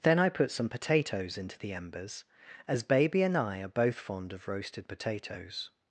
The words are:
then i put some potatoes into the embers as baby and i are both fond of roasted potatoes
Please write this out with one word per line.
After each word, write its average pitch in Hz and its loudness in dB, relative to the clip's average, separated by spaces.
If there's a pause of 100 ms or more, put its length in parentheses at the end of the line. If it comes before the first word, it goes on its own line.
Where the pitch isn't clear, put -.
then 165 8
i 185 6
put 143 2
some 117 -2
potatoes 120 0
into 92 -8
the 101 -6
embers 87 -10 (440)
as 120 0
baby 156 4
and 185 2
i 101 -2
are 95 -6
both 120 4
fond 92 -6
of 92 -12
roasted 98 -6
potatoes 92 -8 (200)